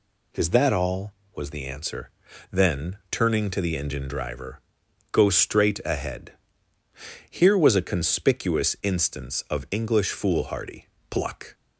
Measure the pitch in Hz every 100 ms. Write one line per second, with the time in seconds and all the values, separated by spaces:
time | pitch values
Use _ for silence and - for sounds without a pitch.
0 | _ _ _ - 82 113 139 98 90 92
1 | 104 _ _ - 73 76 67 67 - 64
2 | 64 _ _ - - 92 92 69 82 98
3 | _ - 117 110 104 95 87 76 73 73
4 | 67 69 62 60 64 62 _ _ _ _
5 | _ - 101 - - 107 104 101 - 73
6 | 69 58 - - _ _ _ _ _ -
7 | - - - - 180 208 147 98 - 90
8 | 82 - - 127 92 78 71 - 101 90
9 | - 67 62 - - 76 69 107 110 110
10 | 95 - 101 80 67 62 50 50 _ _
11 | _ - - - - - _